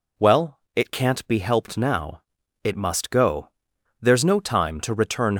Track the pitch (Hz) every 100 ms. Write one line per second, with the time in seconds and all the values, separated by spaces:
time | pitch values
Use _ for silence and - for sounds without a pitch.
0 | _ _ 104 127 165 _ _ - 123 -
1 | 127 127 - 113 92 117 - - 127 101
2 | 76 - _ _ _ _ 107 101 92 -
3 | - 123 113 73 - _ _ _ _ _
4 | 117 123 160 202 202 107 78 78 - 107
5 | 110 - 113